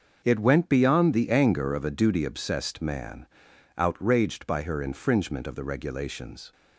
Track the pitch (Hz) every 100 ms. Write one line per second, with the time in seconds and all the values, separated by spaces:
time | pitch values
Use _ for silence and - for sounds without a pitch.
0 | _ _ 120 113 110 151 165 131 127 160
1 | 175 113 120 123 131 87 67 71 76 73
2 | 110 90 69 67 - 78 - - 78 69
3 | 57 50 - _ - - _ - 87 -
4 | 101 123 101 - - 76 76 76 69 67
5 | - 117 85 71 65 64 69 69 73 65
6 | 71 - 60 57 - _ _